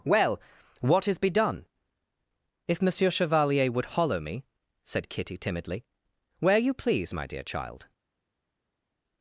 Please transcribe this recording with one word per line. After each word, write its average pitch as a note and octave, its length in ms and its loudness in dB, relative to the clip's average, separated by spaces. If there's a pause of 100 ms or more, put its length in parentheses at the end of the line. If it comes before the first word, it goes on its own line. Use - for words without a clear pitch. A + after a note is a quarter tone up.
"Well, D#3+ 340 2 (420)
what E3 260 4
is G3 100 0
be G3 120 0
done?" E3+ 360 0 (1000)
"If E3+ 140 0
Monsieur F#3 280 2
Chevalier D3 640 2
would A#2+ 140 -2
hollow C#3+ 340 0
me?" D#2 240 -8 (400)
said - 260 -6
Kitty, F#2 280 -8
timidly. F2 460 -4 (560)
"Where F#3+ 180 4
you B3 160 0
please, C#3+ 400 -2
my D2+ 140 -6
dear C2+ 180 -10
child." B1+ 440 -8 (1300)